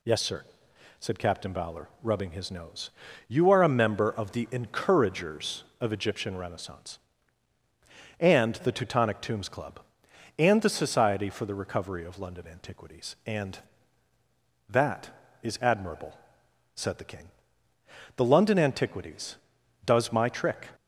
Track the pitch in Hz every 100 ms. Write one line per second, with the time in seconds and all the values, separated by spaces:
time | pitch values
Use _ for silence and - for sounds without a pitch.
0 | - 113 - 90 - _ _ _ - _
1 | - 107 113 92 95 92 85 82 76 _
2 | 113 101 95 82 92 90 80 - - _
3 | - - _ 123 175 190 170 123 110 101
4 | 107 - 101 117 120 123 117 - - 180
5 | 104 92 82 76 - - - _ 120 107
6 | 107 - 110 92 87 85 - 71 - -
7 | _ _ _ _ _ _ _ _ _ -
8 | - _ 170 151 113 110 131 - 107 127
9 | 113 98 - 110 95 - 73 - _ _
10 | _ - - - 165 214 208 - 147 -
11 | 107 98 101 - 107 98 95 113 95 90
12 | 85 90 92 90 82 85 - 92 82 -
13 | - - - 107 95 95 _ _ _ _
14 | _ _ _ _ _ _ _ 113 143 90
15 | - - _ _ 117 - 123 107 92 78
16 | 71 - _ _ _ _ _ - 110 90
17 | - - 87 _ _ _ _ _ _ -
18 | - - 123 151 214 196 147 - 127 95
19 | 82 78 - - _ _ _ _ - 120
20 | 113 113 120 - 170 - - -